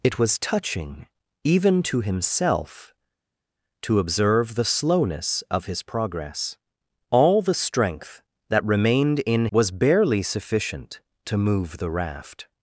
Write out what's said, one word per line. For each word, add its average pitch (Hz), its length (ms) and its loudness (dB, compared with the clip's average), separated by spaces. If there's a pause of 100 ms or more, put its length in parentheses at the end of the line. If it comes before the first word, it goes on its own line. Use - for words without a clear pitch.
It 123 140 0
was 113 220 0
touching, 76 640 -6 (380)
even 180 400 4
to 127 180 -2
himself, 101 920 -2 (880)
to 110 180 2
observe 104 580 0
the 117 80 0
slowness 147 840 -2
of - 140 -2
his 90 180 -6
progress. 85 760 -6 (520)
All 165 300 6
the 185 140 0
strength - 680 -4 (300)
that 107 140 2
remained 120 560 2
in 117 320 0
was 107 180 4
barely 123 540 2
sufficient - 760 -4 (240)
to 107 120 -2
move 101 400 0
the 87 140 -4
raft. 80 560 -8 (140)